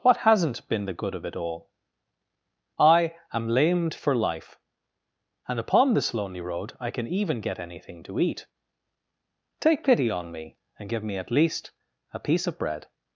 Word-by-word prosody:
What 250 Hz, -1 st, +6 dB
hasn't 195 Hz, -, +3 dB
been 105 Hz, -3 st, -1 dB
the 95 Hz, -, -4 dB
good -, -, -5 dB
of -, -, -8 dB
it -, -, -6 dB
all? 85 Hz, -1 st, -6 dB, 1.1 s
I 165 Hz, +1 st, +6 dB, 0.2 s
am 115 Hz, 0 st, -3 dB
lamed 160 Hz, +7 st, +2 dB
for 145 Hz, -3 st, 0 dB
life, 95 Hz, -9 st, -3 dB, 0.9 s
and 125 Hz, -1 st, -2 dB
upon 250 Hz, -, +4 dB
this -, -, +1 dB
lonely 95 Hz, -5 st, -4 dB
road 90 Hz, +4 st, -6 dB
I 120 Hz, -2 st, -4 dB
can 120 Hz, -1 st, -4 dB
even 175 Hz, -, -1 dB
get -, -, -4 dB
anything 85 Hz, -1 st, -11 dB
to -, -, -6 dB
eat. -, -, -1 dB, 1.1 s
Take 315 Hz, -1 st, +3 dB
pity 245 Hz, -, +4 dB
on 90 Hz, -5 st, -4 dB
me, 80 Hz, -1 st, -11 dB, 0.2 s
and 105 Hz, -, -10 dB
give 115 Hz, -2 st, -3 dB
me 105 Hz, -2 st, -4 dB
at 95 Hz, -, -7 dB
least 155 Hz, +6 st, +1 dB, 0.4 s
a -, -, -6 dB
piece 175 Hz, +5 st, 0 dB
of 175 Hz, -1 st, -3 dB
bread." 75 Hz, -, -4 dB
120 Hz, 175 wpm, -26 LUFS, -, 1.1 s, What